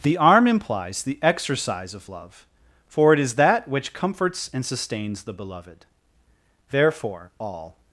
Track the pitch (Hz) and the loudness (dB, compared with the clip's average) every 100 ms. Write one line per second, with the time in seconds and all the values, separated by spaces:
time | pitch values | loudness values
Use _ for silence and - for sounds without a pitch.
0 | 143 170 156 208 240 220 - 104 90 95 | 0 4 6 6 6 2 -2 -6 -6 -8
1 | - 143 160 175 - 135 - 90 92 101 | -8 0 0 0 -4 -4 -4 -8 -10 -16
2 | - 90 85 - _ _ _ _ _ - | -14 -16 -16 -20 _ _ _ _ _ 4
3 | 151 151 135 113 151 220 - 135 - - | 6 6 2 4 4 4 -2 -6 -6 -6
4 | 180 190 180 - - 131 120 127 - 113 | -4 -2 -4 -4 -8 -8 -6 -6 -6 -6
5 | 104 101 - 95 98 90 87 82 _ _ | -6 -8 -12 -12 -12 -14 -16 -20 _ _
6 | _ _ _ _ _ _ _ 139 156 156 | _ _ _ _ _ _ _ 2 2 0
7 | 110 90 90 _ 110 87 80 _ _ | -10 -10 -18 _ -10 -8 -12 _ _